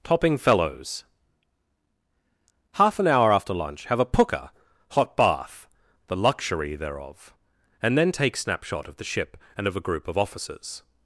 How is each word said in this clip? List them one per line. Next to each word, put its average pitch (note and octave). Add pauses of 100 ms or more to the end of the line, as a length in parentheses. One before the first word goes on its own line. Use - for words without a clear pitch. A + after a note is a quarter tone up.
Topping E3
fellows E2 (1700)
Half G#3
an G3
hour B2
after G2+
lunch D2+
have A#2+
a B2+
"pukka" - (420)
hot -
bath. E2 (400)
The F#2
luxury F2+
thereof! C#2+ (480)
And A#2
then E3+
take C#3+
snapshot -
of -
the A2
ship - (200)
and G2+
of F#2
a G2
group E2
of E2+
officers. - (220)